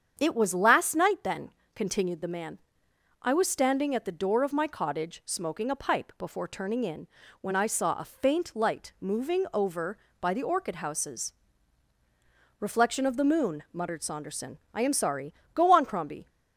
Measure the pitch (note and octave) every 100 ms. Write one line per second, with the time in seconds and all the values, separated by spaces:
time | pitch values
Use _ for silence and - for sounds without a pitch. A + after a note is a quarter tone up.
0 | _ - D#4 A#3+ G3+ F3+ G#3+ C#4+ - D#4
1 | F#4+ F#4+ F#3+ D#3 C#3 _ _ - G#3 -
2 | F3+ E3+ E3+ F3 D#3+ A2+ _ _ _ _
3 | _ _ B3 D4+ F#4+ - C4 C4+ C#4+ B3
4 | - E3 F#3+ A3+ C#4 C#4+ D4+ - D#3+ D3
5 | E3 - - - E3 D#3 A#3 C#4 - A3
6 | - _ F3 F#3 F3 - F#3+ A#3+ G#3+ D#3
7 | F3 - - - F#3+ F#3+ G#3+ - F3+ -
8 | D#3 - C4+ D#4+ F4 A3 G#3+ - - _
9 | F#3+ G#3+ C4+ F4+ F#4+ G#3+ G3 E3+ E3 A3
10 | _ _ F3+ G3 - F4+ F#4 F3 D#3+ D#3
11 | D3+ A#2 - _ _ _ _ _ _ _
12 | _ _ _ _ _ _ G#3 A3+ A#3 -
13 | C4+ A#3+ C#4+ E4 A3+ D3+ - E3+ F3 E3
14 | - D3+ D3+ - C3 C#3 _ G#3 C4 C4+
15 | F3 C#3 C#3 _ _ - F4 F4 C4 F#3
16 | D3 D3+ - _ _